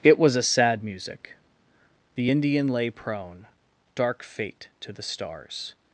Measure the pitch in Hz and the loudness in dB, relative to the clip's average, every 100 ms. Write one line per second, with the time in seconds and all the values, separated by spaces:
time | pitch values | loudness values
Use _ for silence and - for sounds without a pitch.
0 | 156 156 156 123 117 - 117 113 107 95 | 8 8 6 4 0 2 2 0 -6 -12
1 | - - - - _ _ _ _ _ _ | -14 -16 -18 -20 _ _ _ _ _ _
2 | _ - 123 143 147 143 139 123 117 - | _ -4 0 2 2 0 0 -2 -4 -6
3 | - 104 90 90 107 _ _ _ _ - | -10 -10 -10 -18 -20 _ _ _ _ -4
4 | 123 - - - 104 _ - _ - 101 | -4 -4 -12 -8 -8 _ -20 _ -16 -12
5 | - - 90 80 64 - - - _ | -12 -10 -10 -12 -14 -16 -16 -18 _